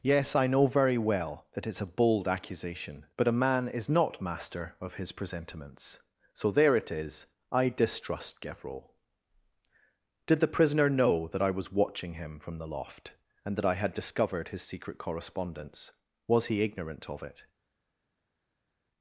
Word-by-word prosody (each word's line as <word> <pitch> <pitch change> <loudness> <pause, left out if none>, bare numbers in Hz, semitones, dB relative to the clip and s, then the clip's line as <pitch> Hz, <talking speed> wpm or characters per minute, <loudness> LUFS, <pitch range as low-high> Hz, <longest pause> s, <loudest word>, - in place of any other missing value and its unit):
"Yes, 140 +1 +4
I 130 - +5
know 135 +2 +6
very 130 -1 +4
well 95 -10 -1
that - - -7
it's 105 -2 -1
a - - -2
bold 105 +2 +2
accusation, 90 -5 -5
but 120 - +2
a 120 +1 +3
man 130 -1 +3
is 120 -2 -4
not 165 +2 +2
master 85 -3 -5
of - - -9
his - - -5
presentiments: 80 -6 -6 0.3
so 105 - 0
there 145 +6 +6
it - - -1
is, 80 -1 -4 0.2
I 130 0 +3
distrust 120 -2 +1
Gevrol. - - -11 1.3
Did 160 -1 +5
the 160 - +4
prisoner 150 -3 +4
know 125 -12 +3
that 95 +4 -2
I 95 - +3
was 95 -1 -5
watching 95 -3 -1
him 75 -2 -11
from 85 +2 -10
the 80 0 -9
loft, 75 -3 -10 0.3
and 100 0 -3
that 105 - -1
I 90 - +3
had 100 -1 -2
discovered - - +1
his - - -3
secret - - -6
correspondence, 85 -2 -6 0.4
was 115 0 +5
he 105 -2 +1
ignorant 90 -9 -6
of - - -9
it? - - -13
100 Hz, 160 wpm, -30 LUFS, 85-125 Hz, 1.3 s, know